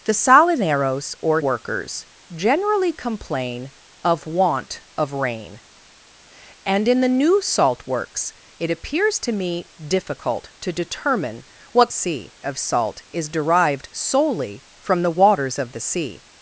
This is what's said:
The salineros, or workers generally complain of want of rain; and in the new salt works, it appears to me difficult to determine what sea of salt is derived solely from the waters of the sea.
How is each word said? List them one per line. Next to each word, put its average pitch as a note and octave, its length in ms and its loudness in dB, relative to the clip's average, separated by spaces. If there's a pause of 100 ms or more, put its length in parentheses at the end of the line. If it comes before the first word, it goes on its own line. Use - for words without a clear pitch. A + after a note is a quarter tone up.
The A3 80 2
salineros, F3 1080 4
or D#3 220 2
workers A#2+ 680 -4 (260)
generally F4 580 0
complain C3 800 -6 (320)
of E3+ 240 0
want D#3+ 560 0 (160)
of C#3+ 140 -2
rain; A2+ 480 -4 (1040)
and G3+ 220 2
in B3+ 140 4
the B3+ 120 2
new D#4+ 260 4
salt C#3 460 0
works, - 480 -6 (240)
it E3 140 -2
appears F#4 480 -2
to A#3+ 120 -4
me F3+ 380 -4 (160)
difficult - 640 -4 (120)
to F3+ 100 -4
determine D#3+ 760 -4 (260)
what A#3+ 200 6
sea D3 540 -6
of C#3 140 -4
salt A#2 520 -2
is D#3 200 -6
derived D#3+ 600 2
solely F3 760 -2 (100)
from F3 240 0
the E3+ 160 0
waters F3 420 4
of B2+ 140 -4
the A#2 80 -8
sea. C3+ 440 -6 (160)